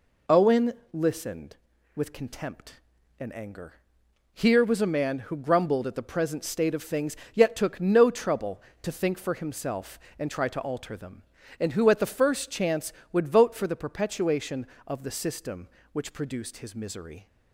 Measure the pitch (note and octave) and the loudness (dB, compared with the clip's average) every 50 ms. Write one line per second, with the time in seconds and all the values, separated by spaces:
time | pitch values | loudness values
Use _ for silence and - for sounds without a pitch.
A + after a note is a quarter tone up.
0 | _ _ _ _ _ - D#3 F3 G3 A3 A#3 A#3 A#3+ A#3+ A#3 - _ _ - D#3+ | _ _ _ _ _ 4 6 6 8 6 6 4 2 0 -2 -6 _ _ -6 0
1 | D#3+ E3 D#3 - - A#2+ F#2 E2 D2 C#2 - _ _ _ _ _ _ _ _ D3+ | 0 0 0 0 -8 -10 -10 -10 -14 -16 -20 _ _ _ _ _ _ _ _ -6
2 | C#3+ - - - C#3 A#2+ - - - C3+ F2 - _ - - _ _ _ _ _ | -6 -6 -6 -12 -12 -12 -10 -10 -10 -10 -10 -14 _ -20 -20 _ _ _ _ _
3 | _ _ _ _ C3 A#2 - A2+ G#2+ G2+ G2 G2 F2 E2 _ _ _ _ _ _ | _ _ _ _ -12 -10 -10 -10 -12 -12 -12 -14 -16 -16 _ _ _ _ _ _
4 | _ _ _ _ _ _ _ - - A3+ A#3 A#3+ A#3+ G#3 A3+ F#3+ G#3+ F#3 D#3 D3 | _ _ _ _ _ _ _ 0 4 6 6 6 6 4 2 0 2 0 2 0
5 | C#3 C3+ C3+ C3+ A2+ - E3 D3 B2+ C#3+ E3+ F3 F3+ D#3 C#3+ C3 B2 C3 A2+ - | 0 0 -2 -4 -6 -8 -10 -8 2 4 4 4 4 2 0 0 0 -4 -6 -8
6 | A#2+ - - F3 E3 D3 D#3 D3 - - - - D#3+ D#3+ D#3 D3+ - - D#3+ D3+ | -10 -6 -2 -2 -2 -2 -4 -8 -8 -8 -2 0 0 0 0 -4 -6 -4 -4 -4
7 | D3 D3+ - - - - _ G#3 A3+ A3 A3+ - G#3+ F3+ - - F3+ F#3 G#3 A#3 | -4 -4 -8 -10 -18 -8 _ 4 4 4 6 -2 -2 -2 -2 -2 0 4 8 8
8 | A#3 B3 A#3+ - - F#3 D3+ A#2+ G#2+ G2+ F#2+ - - - _ _ - E3+ C#3+ - | 8 8 6 -2 -2 -2 -2 -2 -2 -8 -8 -10 -16 -20 _ _ -10 -10 -6 -2
9 | - F#3 F#3 - - F#3 E3 - E3 D3+ C3+ - - C#3 G#2+ F#2+ F#2+ - - - | -2 -2 -2 -4 -6 -6 -6 -4 -6 -8 -8 -6 -6 -6 -6 -6 -8 -12 -20 -20
10 | - - _ - D3 D3 - - C3+ B2+ - C#3+ - C#3 B2+ A#2+ - - A2 G2 | -20 -20 _ -8 -8 -6 -4 -2 -4 -2 -4 -6 -6 -6 -8 -8 -10 -12 -14 -14
11 | - F#2 F#2+ F#2 _ _ _ _ _ - - _ E3 E3 C3 F#3+ A3+ A3 G#3+ G#3 | -14 -18 -18 -20 _ _ _ _ _ -20 -6 _ -2 0 0 4 6 6 6 6
12 | G3 - - - B3+ C#4+ C#4 - - - - - G3 E3+ D#3+ D3+ - - - - | 2 -4 2 2 2 2 2 -2 -6 -8 -4 -2 0 0 0 -2 -4 -10 -14 -16
13 | - _ - F3 E3 C#3+ D3 A3 A#3+ A#3 - - G3+ E3 E3 - - C#3+ _ - | -18 _ -2 0 0 4 6 6 6 6 4 -6 -4 -4 -4 -6 -8 -10 _ -4
14 | G#3 G3+ - - F#3 E3 D3+ C#3+ - - D3 C3 A#2+ - - - _ - C#3+ C3 | -4 -4 -2 -2 0 0 0 0 -2 -6 -8 -8 -8 -10 -16 -20 _ -10 -10 -8
15 | C3 C#3 - - - E3+ - - - C3 G2+ F2+ F2 - _ _ _ _ _ D3 | -8 -8 -8 -4 -6 -6 -6 -6 -10 -10 -10 -10 -14 -18 _ _ _ _ _ -8
16 | C#3+ - _ - D3+ C3+ C3 A#2+ A2 - - - B2 A2 G2 A2 A2 G2+ - G2 | -8 -8 _ -8 -8 -6 -6 -8 -8 -10 -14 -14 -16 -12 -10 -10 -10 -8 -10 -12
17 | E2+ E2 D#2 F2 G2 _ _ _ _ _ | -12 -14 -16 -18 -20 _ _ _ _ _